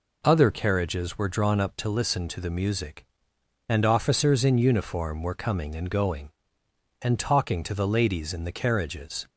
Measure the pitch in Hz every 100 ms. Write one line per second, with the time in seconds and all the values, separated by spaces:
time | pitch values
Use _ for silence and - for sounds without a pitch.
0 | _ _ 147 160 123 - 107 92 85 92
1 | 87 - 98 98 104 104 98 - 110 107
2 | 117 - 85 - 87 87 98 95 87 -
3 | _ _ _ _ _ _ - 110 107 117
4 | - 127 147 135 135 123 127 113 - 87
5 | 80 78 87 90 - 98 76 78 90 101
6 | 101 76 73 _ _ _ _ _ _ _
7 | 123 120 - 143 - 87 - 101 98 113
8 | 117 90 76 85 85 - 123 113 80 -
9 | 73 - -